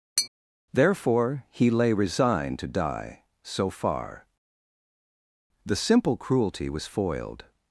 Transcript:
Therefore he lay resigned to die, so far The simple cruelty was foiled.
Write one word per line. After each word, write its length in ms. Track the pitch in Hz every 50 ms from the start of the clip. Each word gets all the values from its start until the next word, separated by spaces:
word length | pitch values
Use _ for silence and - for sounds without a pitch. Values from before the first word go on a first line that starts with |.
| _ _ _ - - - _ _ _ _ _ _ _ _
Therefore 720 | - 127 139 185 196 - - 131 117 120 117 120 147 139 - _
he 200 | _ - 123 120
lay 240 | 113 117 120 117 110
resigned 680 | 98 104 90 - - 135 123 110 82 69 67 65 -
to 80 | -
die, 560 | 69 62 98 82 73 62 53 53 55 - _ _ _ _ _
so 300 | _ - - - 98 95
far 560 | - - - 101 80 62 58 - - - _ _ _ _ _ _ _ _ _ _ _ _ _ _ _ _ _ _ _ _ _ _ _ _ _ _ _ _ _
The 120 | - 104
simple 400 | - - - 220 247 - 165 120
cruelty 520 | - - - 131 131 113 92 - - 76 69
was 180 | 71 76 -
foiled. 580 | - - 110 101 90 73 62 57 52 57 - - _ _ _ _ _